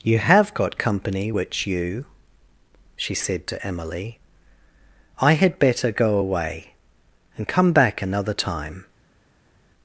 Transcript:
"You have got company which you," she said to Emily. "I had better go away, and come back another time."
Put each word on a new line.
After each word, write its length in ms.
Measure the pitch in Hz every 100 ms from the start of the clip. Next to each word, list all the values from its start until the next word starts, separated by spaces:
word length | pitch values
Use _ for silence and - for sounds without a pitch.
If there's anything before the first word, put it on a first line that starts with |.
"You 160 | 113 113
have 340 | - 196 196
got 240 | - 92 -
company 540 | 120 101 104 98 104
which 380 | 101 95 - 101
you," 380 | 90 87 104 139 _ _ _ _ _ _ _ _
she 200 | - -
said 320 | 95 - 90 -
to 200 | - 101
Emily. 520 | 87 82 85 107 117 _ _ _ _ _ _ _ _ _ -
"I 140 | 135
had 260 | 151 185 -
better 320 | 135 120 120
go 280 | 107 113 101
away, 560 | 95 90 80 80 - _ _ _ _ _ _ -
and 100 | 107
come 260 | - 180
back 280 | 156 117 -
another 320 | 95 101 101
time." 520 | 101 - 82 76 92 - _ _ _ _ _ _ _ _ _